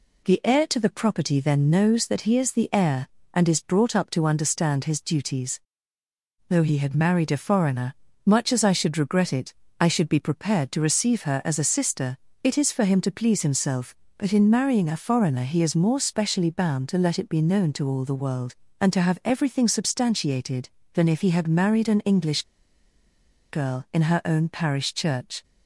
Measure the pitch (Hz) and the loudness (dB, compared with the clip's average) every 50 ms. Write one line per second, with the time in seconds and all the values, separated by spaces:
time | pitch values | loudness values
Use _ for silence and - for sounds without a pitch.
0 | _ _ _ _ _ - 185 - - 226 254 294 311 - - 247 208 196 _ - | _ _ _ _ _ 2 2 2 4 2 2 2 2 0 -2 0 0 -2 _ 0
1 | - 220 - - 156 - 143 139 135 151 143 143 143 147 165 190 208 220 226 233 | -2 -2 0 0 -2 0 -2 0 2 2 2 2 4 4 4 4 4 2 2 0
2 | - - 208 - - 214 233 254 262 254 - 233 220 - - 208 185 156 135 127 | 0 -4 -4 -4 0 0 0 0 0 0 -2 -2 -2 0 0 0 2 2 0 -2
3 | 135 _ - - - _ - 175 175 165 160 - - - 180 190 233 240 - 208 | -6 _ -14 -20 -20 _ 0 0 2 2 2 0 -2 0 0 2 2 2 0 -2
4 | - _ - 175 156 156 151 156 160 - - - 175 151 143 139 - 160 156 - | -2 _ -2 0 0 0 0 0 -2 -4 -2 -2 -2 0 0 -2 -2 -4 -6 -6
5 | _ - 170 147 - - 139 131 127 131 - - _ _ _ _ _ _ _ _ | _ -4 -4 -4 -2 -4 -6 -6 -6 -6 -10 -12 _ _ _ _ _ _ _ _
6 | _ _ _ _ _ _ _ _ _ _ 180 170 160 151 151 139 143 139 135 151 | _ _ _ _ _ _ _ _ _ _ 2 2 4 4 2 0 0 0 0 2
7 | 156 175 180 175 160 147 151 139 - - 208 196 170 143 131 123 123 131 - - | 2 2 2 2 2 0 -2 -4 0 0 0 2 2 0 0 -2 -4 -6 -8 -12
8 | - - _ _ _ 202 208 233 226 - 254 220 220 202 180 - - 170 147 156 | -20 -20 _ _ _ 4 4 4 2 0 0 2 2 2 2 2 0 -2 0 -2
9 | 147 - - 185 185 - 147 131 123 - _ - - - _ _ 170 170 - - | -2 0 0 0 0 0 -2 -6 -6 -8 _ -20 -20 -20 _ _ 0 0 2 0
10 | 170 156 160 147 _ - 147 _ - 196 220 170 139 - - 160 151 156 - - | 0 0 0 0 _ -2 -6 _ -2 -2 0 0 -2 -2 -2 -2 0 0 0 0
11 | - 240 240 208 - 147 139 135 - 165 156 160 147 - - 285 262 - - - | 0 -2 -2 -2 -2 -4 -4 -2 -2 -4 -4 -2 -2 -2 -2 -2 -2 -4 -4 -4
12 | 135 127 131 _ - - - _ - 262 - 294 294 - - - 220 185 196 190 | -6 -6 -6 _ -16 -20 -20 _ -2 -2 0 0 -2 -2 0 0 2 2 2 2
13 | - 202 - - 220 233 214 - - 151 139 - - 151 131 127 123 - - _ | 0 -2 -4 -2 0 0 0 2 0 -2 -2 0 -2 -2 -4 -4 -6 -8 -14 _
14 | - - _ - 208 180 202 208 208 208 226 240 269 277 254 214 180 151 160 160 | -20 -20 _ -6 -4 0 2 4 4 4 4 4 2 2 0 0 0 0 -4 -6
15 | - - 233 240 214 160 131 123 123 131 160 170 170 151 - 165 170 214 262 285 | -2 -2 0 2 2 2 0 0 -2 -2 0 0 0 2 2 2 2 2 0 0
16 | - - - - 208 - - 196 170 165 165 - 185 165 139 131 131 135 - 180 | -4 -4 -2 -4 -4 -2 -2 -2 -2 -2 -2 -2 -2 -2 -2 -2 -4 -2 -2 0
17 | 180 175 170 - - - - 160 156 165 190 208 190 151 139 - 147 135 135 131 | 0 0 0 -2 -4 -2 -2 0 2 2 2 2 0 0 -2 -2 -4 -2 -2 -4
18 | 131 135 139 135 139 135 131 127 123 123 - _ - - _ _ 196 196 - 190 | -4 -4 -4 -4 -4 -4 -4 -6 -6 -8 -12 _ -20 -20 _ _ 0 2 2 2
19 | 175 180 180 - _ - 262 - 302 262 - - 247 208 - - 190 - - - | 0 0 0 -2 _ -2 0 0 -2 -2 0 0 0 0 0 -2 -4 -4 -4 -2
20 | 247 240 214 - - 147 135 127 - - 131 127 127 - _ - - _ _ 175 | -2 0 0 -2 -2 -2 -2 -4 -4 -4 -6 -6 -6 -10 _ -20 -20 _ _ 2
21 | 170 165 160 - - 190 165 175 165 160 160 170 185 208 220 226 220 226 214 208 | 2 2 2 2 2 2 2 2 0 2 2 2 2 2 2 2 2 2 0 0
22 | - 208 196 185 156 151 147 - - _ _ _ _ _ _ _ _ _ _ _ | 2 2 2 2 2 0 -4 -4 -6 _ _ _ _ _ _ _ _ _ _ _
23 | _ _ _ _ _ _ _ _ _ _ - 156 139 131 127 127 - _ - 170 | _ _ _ _ _ _ _ _ _ _ -6 -4 -4 -4 -4 -6 -8 _ 0 0
24 | 156 156 170 - - - 160 156 160 160 - - 170 151 139 139 135 - - - | 2 2 2 0 2 0 0 0 0 -2 -2 -2 -2 -2 0 -2 -4 -6 -6 -4
25 | - 165 135 127 - _ - - _ _ _ _ _ | -2 -2 -2 -2 -6 _ -14 -16 _ _ _ _ _